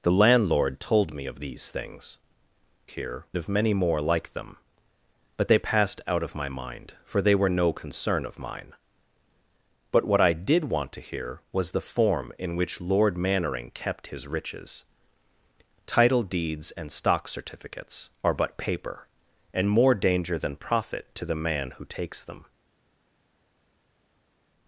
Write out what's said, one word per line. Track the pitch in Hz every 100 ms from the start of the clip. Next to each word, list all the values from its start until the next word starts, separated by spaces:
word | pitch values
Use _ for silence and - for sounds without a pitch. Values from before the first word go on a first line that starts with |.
The | 87
landlord | 92 110 123 95 76 69 65
told | - 107 87
me | 76 67
of | 69
these | 135 120 -
things, | - 55 - - - _ _ _ _ _ _ -
hear | - 64 64 - 90
of | 85
many | 101 110
more | 98 87 78
like | 76 85 -
them, | - 55 - _ _ _ _ _ _ _ -
but | 101
they | 107
passed | - 110 101 - -
out | 87
of | 80
my | 76 69
mind, | 65 64 57 - -
for | _ 101
they | 95
were | 101 95
no | 90 87
concern | 78 76 - - 87
of | 64 -
mine. | 60 53 50 - _ _ _ _ _ _ _ _ _ _ _
But | 113 101
what | 98
I | 92
did | 82 95 165
want | 147 80 69
to | -
hear | - 67 62 67 _
was | 95 90
the | 92
form | - - 110 80 64 -
in | 90 85
which | 90 -
Lord | 90 98 107 87
Mannering | 92 98 80 64 60
kept | - - - -
his | 69 69
riches. | 78 - - - - - _ _ _ _ _ _ _ _ _ -
Title | - 120 127
deeds | 98 92 80 78 76
and | - 78
stock | - - 85 -
certificates | - - - - - - - - _
are | -
but | 73 82 -
paper, | - 85 - 50 - _ _ _ _
and | 104 98
more | 107 131
danger | 113 92 90 87 82
than | 76 71
profit | - 117 - - - -
to | 82
the | 80
man | 82 76 65
who | -
takes | - - 87 -
them. | - 90 - _ _ _ _ _ _ _ _ _ _ _ _ _ _ _ _ _ _ _ _ _